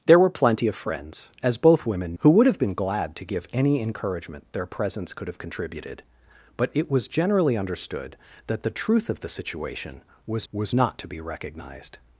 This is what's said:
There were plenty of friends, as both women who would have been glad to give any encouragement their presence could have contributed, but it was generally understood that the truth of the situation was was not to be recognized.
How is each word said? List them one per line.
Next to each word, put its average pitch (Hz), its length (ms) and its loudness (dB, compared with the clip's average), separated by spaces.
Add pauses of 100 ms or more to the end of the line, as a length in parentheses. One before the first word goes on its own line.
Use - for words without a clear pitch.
There 170 120 10
were 185 100 6
plenty 120 380 2
of 104 80 -2
friends, 78 540 -10 (140)
as 120 140 2
both 160 280 6
women 90 340 -2
who 151 120 8
would 220 160 6
have 220 120 2
been 104 140 0
glad 92 440 -2
to - 80 -12
give 90 280 -6
any 139 280 2
encouragement 92 720 -6
their 92 120 -4
presence 95 480 -6
could - 140 -8
have 87 120 -10
contributed, 78 640 -10 (540)
but 127 160 0
it 160 160 -2
was 135 180 0
generally 170 500 2
understood 80 600 -4 (300)
that 110 160 -4
the 110 80 -2
truth - 380 0
of - 120 -4
the - 80 -8
situation 71 760 -8 (220)
was 110 260 0
was 104 240 -2
not 120 260 2
to - 80 -14
be 82 140 -10
recognized. 76 760 -12 (220)